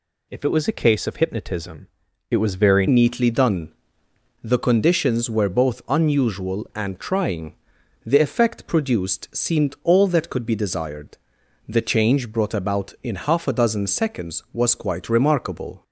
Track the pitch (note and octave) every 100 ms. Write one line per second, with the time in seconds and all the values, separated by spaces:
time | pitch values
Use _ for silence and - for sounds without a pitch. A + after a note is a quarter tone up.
0 | _ _ _ - D3 D#3 D3+ - B2+ G#2+
1 | - - E3 A2+ - F2 E2 E2+ G2 _
2 | _ _ _ A#2 A2 F#2 G2+ G2 F#2+ B2
3 | A#2+ B2 A#2+ A#2 B2+ F#2 D#2+ _ _ _
4 | _ _ _ _ A2 A#2+ - A#2 D3+ F3+
5 | C3 A2+ A#2 A2 G2+ G#2 C3 - - D3
6 | D#3+ C#3+ B2 F#2+ F#2 F#2+ - G#2+ G2+ F#2
7 | - F#3+ D#3 E2 D#2 - _ _ _ _
8 | A2+ C#3 D3+ - A#3 - - E3 C3 A#2
9 | F#2 - - - - D#3+ C#3+ - D#3+ F#3
10 | G3 E3+ D#3 B2+ A2+ G#2 G2+ F2+ D#2+ D2
11 | D2 - _ _ _ _ - A2+ - A2+
12 | A2 C#3 A#2 A2+ G#2 G#2 F#2+ G2+ F#2+ -
13 | B2 G2 - E3 - A#2+ A#2 G#2+ G2+ -
14 | A3 - E2+ - _ A#2 A#2+ - G2+ F2+
15 | - A#2 C#3+ D3 - F2 D#2 F2+ _